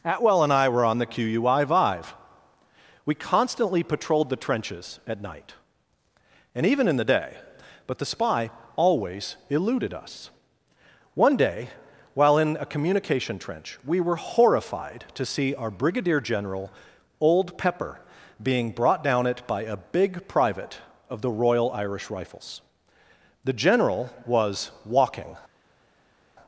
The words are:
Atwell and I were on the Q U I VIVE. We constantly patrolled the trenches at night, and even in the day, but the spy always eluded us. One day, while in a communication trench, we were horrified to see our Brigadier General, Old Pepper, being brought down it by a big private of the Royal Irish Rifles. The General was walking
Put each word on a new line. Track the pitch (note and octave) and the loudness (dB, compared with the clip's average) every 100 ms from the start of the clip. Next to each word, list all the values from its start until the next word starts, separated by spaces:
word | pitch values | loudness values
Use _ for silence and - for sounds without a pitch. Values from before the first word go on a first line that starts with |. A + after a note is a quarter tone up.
Atwell | E3+ F#3+ A#3 F#3+ | -2 2 4 6
and | D3 | 4
I | C#3 C3+ | 4 4
were | B2 | 4
on | A#2 A#2 | 2 2
the | |
Q | A#2+ - | -2 -2
U | A2+ A#2 A#2+ | -2 0 2
I | C3+ | 2
VIVE. | C#3 F3 B2+ F2+ - - - _ _ _ _ _ _ _ | 2 2 2 -2 -10 -20 -20 _ _ _ _ _ _ _
We | - | -6
constantly | D3+ - F#3+ B3 - G#3+ F3 | -6 0 0 0 -2 0 0
patrolled | E3+ D3+ - D#3 C#3+ | -2 -6 0 0 0
the | |
trenches | B2+ - A#2 - F2 - - | -4 -2 -4 -4 -12 -14 -16
at | - G#2 | -10 -10
night, | G2+ D2+ - - _ _ _ _ _ _ _ _ _ | -10 -14 -20 -20 _ _ _ _ _ _ _ _ _
and | A#2+ | -2
even | E3 C#4 A3+ | 0 2 2
in | C3 | 0
the | |
day, | A2+ A2 C#2 - - - - - | 2 2 0 -14 -20 -20 -20 -18
but | - - | -12 -8
the | |
spy | C#3+ - A3+ C#3+ A2+ - - - | -8 -2 0 0 -2 -10 -12 0
always | F3 D3+ F#2 F#2+ - - _ | 2 2 -2 -8 -12 -14 _
eluded | D3 G3 B3+ G#2+ | -2 0 -2 -4
us. | F2 - - - _ _ _ _ _ _ _ _ | -8 -14 -20 -20 _ _ _ _ _ _ _ _
One | - B3 | 2 2
day, | B3+ A#2 F2+ B2 - - - _ | 4 2 0 -10 -16 -20 -20 _
while | - D3 D3+ | 2 4 6
in | D#3 D3+ | 2 -2
a | C#3+ | -4
communication | D3 D#3+ G3 - C3+ - G2 | -2 0 -2 0 -2 -2 -8
trench, | - D#2 - - | -8 -12 -14 -14
we | C3 F3+ | -2 -2
were | F3 | 0
horrified | E3 - - A#3 B2+ - F2 C#2+ A#2+ - | -2 -2 4 6 6 0 -10 -10 -14 -16
to | - | -8
see | B2+ - C3+ | -6 -2 -2
our | B2+ A2+ | -2 -8
Brigadier | F#2+ C#3+ G#3+ F3 D3+ | -2 -2 0 0 -2
General, | B2 G#2+ G2+ F#2+ G2 - - _ _ _ | 0 -4 -2 -6 -8 -16 -20 _ _ _
Old | D3+ F3 F3 - | 4 4 0 -2
Pepper, | F#3 F3 D2+ - - - - - | -2 -2 -10 -10 -20 -20 -20 -6
being | A2 B2+ A#2 | -2 0 -2
brought | A2+ B2 F3 | 0 2 2
down | D3 B2 B2 | 0 0 0
it | B2 - | -4 -4
by | G#2 | -4
a | A2 G#2 | -4 -8
big | - E3+ G3 F3+ - | -4 0 0 -2 -2
private | D3+ B2 F#2+ G2+ - - _ _ | 2 2 0 -10 -16 -20 _ _
of | A2+ | -6
the | B2 | -4
Royal | A2 A#2+ A#2+ A#2+ | 2 2 4 2
Irish | A2 G2+ G2+ - | -2 -6 -6 -8
Rifles. | G2 - - - - _ _ _ _ _ _ _ _ | -10 -10 -14 -16 -18 _ _ _ _ _ _ _ _
The | C3+ | -4
General | A#2 D#3 A#3+ C#3+ F#2+ B2 - | 2 4 4 2 0 -6 -10
was | A#2 A#2+ G#2+ G2 - - | 0 2 2 -2 -10 -14
walking | G#2 B2+ B2+ - - D#2+ - _ _ _ _ _ _ _ _ _ | 0 2 2 -2 -14 -18 -20 _ _ _ _ _ _ _ _ _